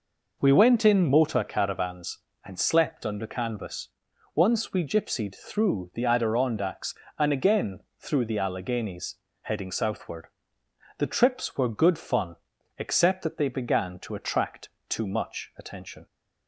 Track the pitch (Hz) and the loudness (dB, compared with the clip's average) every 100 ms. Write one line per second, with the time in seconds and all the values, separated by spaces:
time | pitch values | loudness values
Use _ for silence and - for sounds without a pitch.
0 | _ _ _ _ 139 139 233 240 214 202 | _ _ _ _ 4 6 6 6 6 6
1 | 165 143 156 123 104 - 98 92 90 90 | 6 4 4 2 0 0 0 0 -4 -4
2 | - - _ _ - 92 - 165 156 _ | -12 -14 _ _ -12 -6 0 2 0 _
3 | 110 104 110 - 117 107 90 - - _ | -6 -4 -6 -4 -4 -4 -8 -10 -14 _
4 | _ _ _ - 196 226 - 185 147 208 | _ _ _ 2 2 2 0 -2 0 -2
5 | 208 - 104 - - - 220 107 87 - | -2 -6 -6 -8 -6 0 0 0 -4 -4
6 | 120 120 113 113 127 110 95 92 - - | 0 2 2 0 0 -2 -4 -6 -12 -12
7 | - - 147 139 180 214 110 92 _ _ | -20 -2 0 2 2 2 0 -6 _ _
8 | - 143 113 104 95 92 98 123 107 87 | -2 0 2 0 -2 -4 -4 -2 -4 -6
9 | - - _ _ - 104 92 - 110 101 | -10 -12 _ _ -6 -4 -4 -2 -2 -4
10 | - 82 - _ _ _ _ _ _ - | -10 -12 -12 _ _ _ _ _ _ -6
11 | 147 - 254 254 - - 123 107 175 - | -4 2 2 2 -8 -2 -2 4 2 2
12 | - 117 82 101 _ _ _ - - - | -2 -2 -2 -10 _ _ _ -12 -4 2
13 | 175 185 160 - 139 127 123 127 92 90 | 2 2 -6 -2 -2 -2 0 0 0 -8
14 | - 104 - 135 104 - - _ _ - | -8 -6 -2 -2 -2 -6 -20 _ _ -4
15 | 101 107 - - - - - 95 - - | -2 -2 -4 -8 -14 -16 -12 -12 -12 -16
16 | - _ _ _ | -18 _ _ _